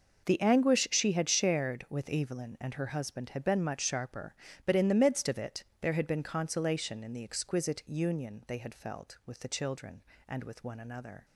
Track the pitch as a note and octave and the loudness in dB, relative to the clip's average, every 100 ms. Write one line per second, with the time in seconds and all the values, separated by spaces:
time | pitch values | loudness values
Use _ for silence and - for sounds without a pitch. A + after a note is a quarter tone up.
0 | _ _ - F3+ G#3 B3+ C4 B3+ - - | _ _ 0 4 6 6 6 4 4 2
1 | G#3+ F3 E3 - F#3+ D#3+ C3 B2 - C#3+ | 4 2 2 4 4 2 0 -4 -6 -6
2 | - D#3 C3 B2+ A#2+ A#2 C3 B2+ B2+ D3 | -2 -2 -2 -4 -8 -8 -8 -4 -4 -4
3 | C#3 - B2 C3+ E3 G3 E3 C3+ - C3 | -4 -8 -8 -2 2 2 2 0 -2 -2
4 | B2+ G#2+ G#2+ _ - - - F#3 G3 G3+ | -4 -8 -10 _ -20 -4 2 4 6 6
5 | C#4 C4+ - A#2 - - - _ E3 D#3+ | 6 4 -2 -2 -6 -10 -16 _ 0 0
6 | D#3 D#3 C#3+ D#3+ D#3+ E3+ D#3+ D#3+ - A2 | 0 -2 -2 -4 -2 0 0 0 -4 -8
7 | A2 A#2+ A2+ - - F3 D#3+ D3 - D3+ | -8 -8 -6 -8 -2 -2 0 -4 -6 -2
8 | E3+ E3 A#2+ G#2 - A#2+ A#2+ - A2+ G#2 | 0 0 -4 -10 -8 -8 -8 -8 -8 -8
9 | - - - A#2+ E3 - C#3 C3+ G2+ F2 | -12 -16 -14 -10 -6 -2 -2 -4 -10 -16
10 | _ - - C3 A2+ A2+ B2 A2+ A#2 B2 | _ -20 -8 -8 -6 -10 -10 -10 -10 -10
11 | A#2 G2 _ | -12 -16 _